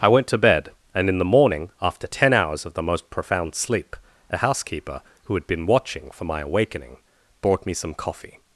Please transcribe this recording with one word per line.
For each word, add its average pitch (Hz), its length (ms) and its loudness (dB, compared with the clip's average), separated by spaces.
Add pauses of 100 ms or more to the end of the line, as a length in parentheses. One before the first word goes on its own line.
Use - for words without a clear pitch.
I 104 40 6
went 123 200 6
to - 120 0
bed, 95 320 4 (240)
and 95 120 2
in 92 120 0
the 90 60 2
morning, 95 440 4 (100)
after - 280 -4
ten 135 260 2
hours 80 320 0
of 85 80 -12
the 82 80 -6
most 85 300 -4
profound 87 420 -4
sleep, - 420 -4 (360)
a - 60 -4
housekeeper, 78 680 -4 (220)
who 104 100 -4
had 85 100 -4
been 85 220 -4
watching 95 440 0
for - 140 -14
my 78 160 -6
awakening, 73 560 -4 (440)
brought 98 260 0
me 90 80 -4
some 82 180 -8
coffee. - 460 -10 (160)